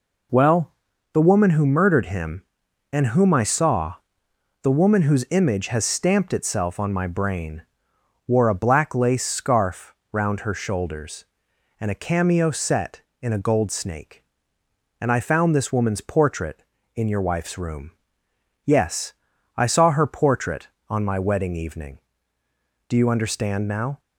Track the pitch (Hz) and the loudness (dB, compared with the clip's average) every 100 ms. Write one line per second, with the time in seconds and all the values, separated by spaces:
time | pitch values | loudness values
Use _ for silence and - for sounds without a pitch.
0 | _ _ _ 123 143 170 151 _ _ _ | _ _ _ 4 4 4 0 _ _ _
1 | _ 156 165 202 202 156 143 143 196 151 | _ 2 6 6 6 4 4 4 4 4
2 | 87 95 80 90 _ _ _ _ _ 143 | 0 -6 -6 -8 _ _ _ _ _ -2
3 | 131 135 196 147 104 - 160 104 78 - | 0 2 4 4 0 0 0 0 -2 -10
4 | _ _ _ _ _ _ 135 139 196 214 | _ _ _ _ _ _ 0 2 4 4
5 | 147 139 123 180 165 101 - 120 - - | 4 2 2 0 2 0 -2 -4 -2 -2
6 | 180 202 185 110 - 107 87 - 101 95 | 0 0 0 -4 -4 -4 -4 -4 -4 -2
7 | 92 90 98 92 80 80 _ _ _ _ | -4 -2 -2 -4 -8 -12 _ _ _ _
8 | _ _ - 123 117 95 113 139 151 123 | _ _ 0 2 2 2 2 2 0 -2
9 | 123 127 - - - 120 95 - - _ | 0 0 -4 -6 0 2 0 -4 -20 _
10 | _ 107 104 101 110 95 - 92 87 78 | _ -4 -2 -2 -6 -6 -4 -4 -4 -8
11 | 76 - _ _ _ _ _ _ 107 98 | -12 -18 _ _ _ _ _ _ -6 -6
12 | - 170 175 170 160 135 - 131 82 - | -4 0 2 2 0 -2 -2 -2 -2 -10
13 | _ _ 123 110 107 110 107 - 101 80 | _ _ -4 -2 0 0 0 -6 -8 -10
14 | - - _ _ _ _ _ _ _ _ | -14 -20 _ _ _ _ _ _ _ _
15 | 117 120 - 160 170 151 - 127 117 101 | -2 -2 0 0 2 0 0 0 0 -2
16 | - 160 151 - 78 - _ _ _ - | -2 2 2 0 -10 -10 _ _ _ -6
17 | 110 104 92 85 - - 85 76 76 _ | -2 0 -2 -2 -6 -10 -8 -8 -12 _
18 | _ _ _ _ _ _ - 139 82 - | _ _ _ _ _ _ 0 2 2 -6
19 | - _ _ _ _ - 120 - 165 147 | -10 _ _ _ _ -4 0 4 2 2
20 | 151 - 147 123 - 76 - _ _ 107 | -2 2 0 2 -2 -8 -12 _ _ -4
21 | 101 95 95 101 92 85 82 80 71 69 | -2 -2 0 -2 -2 -6 -8 -10 -14 -16
22 | _ _ _ _ _ _ _ _ _ 120 | _ _ _ _ _ _ _ _ _ 0
23 | 120 117 110 - 104 101 104 104 123 143 | 2 0 -2 -4 -4 -2 -4 -4 -6 -8
24 | _ | _